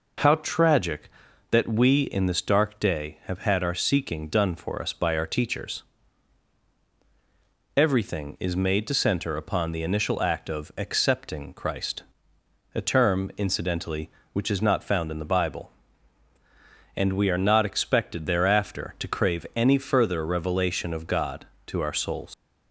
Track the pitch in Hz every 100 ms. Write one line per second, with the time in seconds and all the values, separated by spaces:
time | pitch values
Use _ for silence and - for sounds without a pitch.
0 | _ - 147 156 - - 165 143 87 76
1 | - - - _ _ 117 - 110 127 139
2 | 139 98 92 87 - 101 104 - 101 80
3 | 76 - - 92 110 95 87 90 - 143
4 | 139 78 78 110 98 82 - - - -
5 | 85 80 80 - 117 - - - _ _
6 | _ _ _ _ _ _ _ _ _ _
7 | _ _ _ _ _ _ _ - 156 131
8 | 101 80 71 - 92 90 95 98 110 139
9 | 120 87 85 78 - 95 82 82 82 104
10 | - 110 90 82 - 76 76 - 101 -
11 | - 131 - 73 73 - 80 71 - -
12 | - _ _ _ _ _ _ 117 - 131
13 | 117 95 95 - 98 - 90 85 - 78
14 | 80 _ _ 101 - 101 107 92 - 98
15 | 80 78 78 92 82 71 - _ _ _
16 | _ _ _ _ _ _ - - _ -
17 | 98 95 101 90 98 110 101 - - 120
18 | - 87 78 87 92 104 101 - - -
19 | - - 101 85 - - 120 135 - 131
20 | 107 85 80 87 87 90 92 - 87 82
21 | 82 85 73 69 - _ - 90 76 -
22 | - 76 - - _ _ _